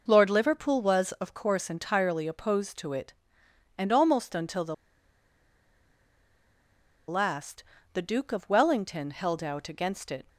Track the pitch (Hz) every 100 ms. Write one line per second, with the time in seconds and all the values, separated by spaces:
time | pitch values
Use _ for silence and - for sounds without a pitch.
0 | - 214 196 208 247 311 - 269 196 190
1 | 185 - 185 - 214 190 - 165 - 202
2 | 185 165 156 165 220 202 196 - 156 135
3 | - _ _ _ _ _ _ - 196 247
4 | 320 262 - 175 165 185 160 156 _ _
5 | _ _ _ _ _ _ _ _ _ _
6 | _ _ _ _ _ _ _ _ _ _
7 | - 180 202 143 - - - - _ 185
8 | 175 226 - 202 - 202 311 262 190 165
9 | 143 - 185 165 156 143 - 160 180 196
10 | - 131 -